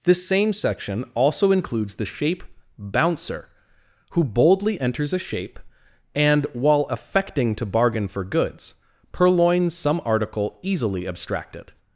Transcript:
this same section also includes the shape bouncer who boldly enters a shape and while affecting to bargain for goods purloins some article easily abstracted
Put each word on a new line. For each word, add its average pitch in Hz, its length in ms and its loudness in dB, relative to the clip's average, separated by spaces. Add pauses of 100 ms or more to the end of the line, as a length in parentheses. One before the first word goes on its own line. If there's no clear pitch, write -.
this 180 240 4
same 208 260 2
section 104 500 -4 (100)
also 147 380 2
includes 113 440 0
the 110 100 -4
shape 165 380 -4 (340)
bouncer 120 720 -2 (640)
who 175 120 2
boldly 175 560 2
enters 139 340 -2
a 185 60 -2
shape 98 400 -8 (560)
and 147 380 4
while 143 360 2
affecting 123 680 -2
to 117 100 -4
bargain 110 420 0
for 95 160 -6
goods 104 520 -4 (360)
purloins 175 640 2
some 156 280 0
article 107 580 -2
easily 110 460 -2
abstracted 85 640 -8 (240)